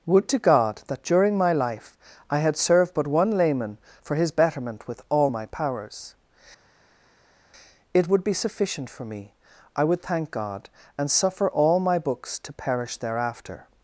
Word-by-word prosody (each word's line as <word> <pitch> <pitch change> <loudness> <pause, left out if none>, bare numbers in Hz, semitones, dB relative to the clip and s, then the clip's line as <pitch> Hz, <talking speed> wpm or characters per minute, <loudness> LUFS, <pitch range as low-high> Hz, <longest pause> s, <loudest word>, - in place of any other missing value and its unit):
Would 190 +3 +5
to 270 - +2
God 110 - +4
that 135 -2 -7
during 195 +4 +3
my 180 -2 +3
life 120 -7 -3 0.4
I 145 - +1
had 155 0 +1
served 175 +2 +4
but 150 - 0
one 175 +9 +2
layman 130 - 0 0.2
for 150 - -5
his 165 +2 +1
betterment 140 -8 -1
with 120 -4 -10
all 145 -1 +3
my 115 -5 -4
powers; - - -7 1.8
it 180 -1 +4
would 195 0 +3
be 205 - 0
sufficient 195 - -3
for 125 - -13
me, 105 -2 -12 0.4
I 145 - +1
would 175 +3 +1
thank 165 -4 -4
God 105 -3 -7 0.3
and 145 0 -2
suffer 190 +3 +3
all 160 +5 +3
my 180 -1 +1
books 135 -6 -5
to 140 - -13
perish 125 -3 -4
thereafter... 115 0 -6
150 Hz, 165 wpm, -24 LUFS, 120-180 Hz, 1.8 s, Would